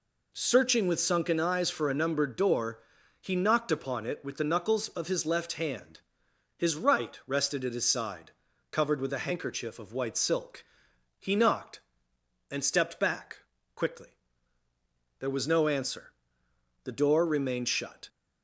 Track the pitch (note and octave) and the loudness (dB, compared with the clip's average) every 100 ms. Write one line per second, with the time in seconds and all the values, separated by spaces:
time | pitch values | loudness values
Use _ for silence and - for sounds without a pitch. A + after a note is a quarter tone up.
0 | _ _ _ - - B3 C4 B3 F#3 E3+ | _ _ _ -4 4 6 6 2 2 0
1 | - F3 E3 D#3+ E3+ F3+ F3 - D3 C#3 | 2 0 2 0 2 0 -2 -2 -2 0
2 | E3 D3+ C#3+ A#2 G3 C3+ A2+ A2+ _ _ | 0 2 0 2 2 2 0 -8 _ _
3 | _ _ - F#3 G3 A3+ - D#3+ C3+ A#2+ | _ _ -4 0 4 2 2 -4 -2 -4
4 | A2 D3 C#3 C3+ D3+ F3 F3 A3 - - | -4 -6 -8 -4 0 0 2 0 0 -8
5 | D#3 F3+ D#3 E3+ E3 - D#3+ A2 - - | -4 -2 0 -2 -4 -6 -4 -6 -12 -20
6 | _ _ _ _ _ _ E3+ D3+ A#3+ A#3+ | _ _ _ _ _ _ -2 2 2 2
7 | A#2 - - C#3 - C#3 B2+ A#2+ A2 B2+ | 0 -10 -2 0 0 -2 -2 0 0 0
8 | A2 F2 D#2+ _ _ _ _ - D3 C#3+ | -2 -8 -16 _ _ _ _ -2 0 0
9 | C3 C3 C#3+ E3+ C3 - A#2 - G2 A#2+ | 0 -2 -4 -4 -4 -6 -8 -10 -8 -4
10 | A#2+ - - D3+ - - - _ _ _ | -4 -2 0 0 -2 -20 -20 _ _ _
11 | _ _ - G3+ A3+ A#2+ - - _ _ | _ _ -2 2 2 2 -8 -20 _ _
12 | _ _ _ _ _ C#3+ - F3+ E3 - | _ _ _ _ _ -4 0 2 0 0
13 | F#3 A2+ - - _ _ _ - E3 - | -2 -2 -10 -20 _ _ _ -4 -4 -4
14 | - _ _ _ _ _ _ _ _ _ | -20 _ _ _ _ _ _ _ _ _
15 | _ _ C3+ C3+ B2 E3 D3+ C#3 C3 - | _ _ -2 -2 2 4 4 2 -2 -6
16 | - _ _ _ _ _ _ _ - A#2 | -14 _ _ _ _ _ _ _ -12 0
17 | C#3+ D3+ E3+ D3 C3+ B2 A#2+ - A#2 - | 4 4 4 2 0 -2 -2 -4 -6 -14
18 | - _ _ _ | -20 _ _ _